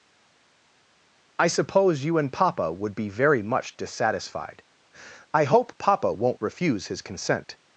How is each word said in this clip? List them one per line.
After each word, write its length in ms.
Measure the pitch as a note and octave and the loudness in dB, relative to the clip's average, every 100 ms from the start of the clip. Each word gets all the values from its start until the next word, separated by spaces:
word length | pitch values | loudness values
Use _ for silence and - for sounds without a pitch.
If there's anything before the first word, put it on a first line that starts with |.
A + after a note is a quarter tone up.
| _ _ _ _ _ _ _ _ _ _ _ _ _ - | _ _ _ _ _ _ _ _ _ _ _ _ _ 0
I 120 | E3+ | 2
suppose 560 | - E3 G3 F#3+ D3 | 2 2 4 4 2
you 120 | C#3+ E3 | 0 0
and 140 | C#3+ | 0
papa 400 | - F3+ - E2+ | 0 0 2 -4
would 220 | F2 G#2 | -2 -6
be 140 | G2+ G#2 | -4 -6
very 340 | G2 C#3+ C3+ | 0 2 2
much 320 | G#2 B2+ - - | 0 -4 -4 -12
dissatisfied. 840 | - - A2+ F#2+ - - D2+ - _ _ _ - - - _ | -12 -2 0 0 -6 -10 -12 -16 _ _ _ -20 -20 -20 _
I 100 | D#3 | 0
hope 320 | C3+ A3+ B3 _ | 4 4 2 _
papa 340 | - G3 G2 | 0 2 0
won't 300 | E2+ B2 - | 0 -2 0
refuse 460 | G#2 - F3 G#2+ - | -6 -2 -2 -2 -4
his 140 | F#2 | -10
consent. 560 | - F#2 - A#2+ - - _ | -10 -8 -2 -2 -4 -20 _